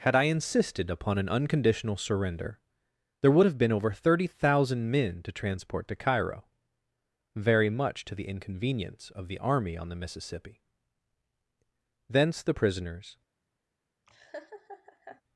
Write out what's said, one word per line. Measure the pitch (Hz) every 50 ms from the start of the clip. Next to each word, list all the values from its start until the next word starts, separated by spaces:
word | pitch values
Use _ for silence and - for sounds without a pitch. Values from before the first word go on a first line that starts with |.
Had | - 127 123
I | 131 143
insisted | 156 165 160 - - - 247 202 - - - 90 87
upon | 87 - - 107 101 98
an | 98 87
unconditional | 92 123 147 147 - 151 117 113 107 - - 113 101
surrender | - - - 110 98 98 92 85 85 87 - - _ _ _ _ _ _ _ _ _ _ _ _ _
there | - 139
would | 143 170 196
have | 196 147
been | 117 120 113 113
over | 104 101 110
thirty | 104 - - 165 170 170 185
thousand | 170 _ _ - 143 143 143 139 123 131 120 113 113
men | 120 143 127 95 87 87 85
to | - -
transport | - - 101 95 90 - - - 90 - -
to | 107
Cairo, | _ - 139 131 113 90 90 95 107 _ _ _ _ _ _ _ _ _ _ _ _ _ _ _ _ _ _ _
very | 110 101 117 113 110 107 104
much | 107 123 139 107 - - -
to | - 107
the | 101 85
inconvenience | - 98 95 - - 95 90 110 131 135 113 87 - - _ - -
of | - 101 92
the | 90 95 -
army | - 120 139 135 107 87 82
on | 82 85 85
the | 87
Mississippi. | 87 87 82 - - - - - 87 _ - - _ _ _ _ _ _ _ _ _ _ _ _ _ _ _ _ _ _ _ _ _ _ _ _ _ _ _ _ _ _ _
Thence | 110 135 151 165 165 - -
the | -
prisoners | 151 - 117 101 92 90 90 85 85 90 - - - _ _ _ _ _ _ _ _ _ _ _ _ _ _ _ _ _ _ _ _ _ - _ - 285 - _ 427 403 _ _ 403 392 _ - _ _ _ - - _ _ _ _